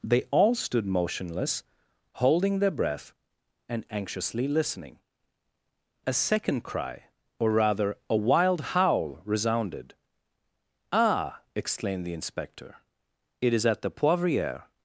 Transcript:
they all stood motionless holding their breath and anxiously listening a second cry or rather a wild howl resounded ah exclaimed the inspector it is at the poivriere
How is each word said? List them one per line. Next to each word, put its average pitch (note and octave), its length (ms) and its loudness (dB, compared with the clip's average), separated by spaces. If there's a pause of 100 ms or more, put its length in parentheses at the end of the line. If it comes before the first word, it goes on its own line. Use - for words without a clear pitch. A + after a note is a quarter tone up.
they A#2+ 280 2
all G#3 240 4
stood A#2 300 -2
motionless F2+ 760 -2 (520)
holding F3+ 440 2
their G3 120 2
breath D2+ 420 -2 (560)
and A#2 200 -4
anxiously G#2 580 -4
listening C#3+ 520 -4 (1040)
a C3+ 80 0
second E3 480 0
cry C2 440 -6 (340)
or A2+ 120 4
rather G#2+ 460 2 (120)
a A2+ 60 2
wild D3+ 480 2
howl G#2 640 0
resounded G#2 680 -2 (1000)
ah F3 500 0 (140)
exclaimed G2 500 -4
the F2 80 -4
inspector - 600 -10 (680)
it B2 120 4
is A2+ 120 2
at A2+ 160 4
the G2 80 -2
poivriere D3 760 0 (180)